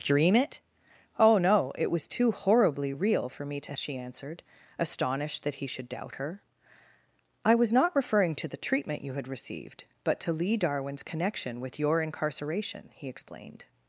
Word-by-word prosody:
"Dream 150 +8 +5
it? 265 +6 +2 0.6
Oh, 220 -1 +8
no, 185 -6 +3
it 160 - 0
was 170 -2 +1
too 245 -1 +3
horribly 190 -11 +3
real 170 - 0
for 140 +2 -10
me 145 0 -5
to," 145 - -7
she 145 -1 -3
answered, 130 +6 -8 0.3
astonished 150 -2 -1
that 140 -1 -4
he - - -3
should 130 -1 -6
doubt - - -9
her. 155 +9 -7 1.0
"I 225 - +7
was 235 -2 +4
not 265 +9 +4
referring 210 - +3
to - - -3
the - - -9
treatment 265 - -2
you 135 -1 -7
had 135 -1 -6
received, 135 -2 -5 0.2
but - - 0
to 165 - 0
Lee 180 +8 0
Darwin's 140 -6 -2
connection 160 - -3
with 130 +3 -8
your 150 +2 +2
incarceration," 155 +4 -3
he 145 - -12
explained. 130 - -9
155 Hz, 175 wpm, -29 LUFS, 140-205 Hz, 1.0 s, Oh